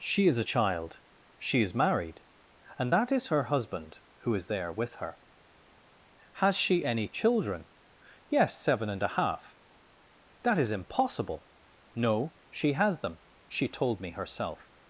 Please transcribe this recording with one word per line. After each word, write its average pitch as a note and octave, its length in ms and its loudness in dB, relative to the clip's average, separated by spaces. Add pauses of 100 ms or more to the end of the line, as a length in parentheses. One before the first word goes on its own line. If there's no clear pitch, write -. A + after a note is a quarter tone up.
"She - 220 2
is C3+ 140 6
a A2+ 40 0
child. F#2+ 600 0 (360)
She - 220 0
is G2 160 0
married, A#2+ 460 0 (560)
and B2 160 0
that G#3+ 200 2
is C4+ 180 0
her C#3+ 160 2
husband G#2 520 -4 (200)
who A#2 180 0
is F#2 120 -2
there G2+ 240 -2
with A#2 260 -4
her." - 240 -10 (1120)
"Has F#3+ 240 2
she F3 260 2
any A2+ 240 0
children." C3+ 560 0 (640)
"Yes C#4 340 2
seven A2+ 280 0
and G2 120 -4
a G2+ 140 -2
half." G2+ 400 -2 (840)
"That A3 160 2
is B2 120 2
impossible." F#2+ 760 -2 (460)
"No, A#2 400 0 (160)
she C#3+ 240 0
has F#3 260 0
them. - 200 -6 (280)
She - 220 -2
told A#2+ 320 -2
me F2+ 100 -8
herself." F2 600 -8 (160)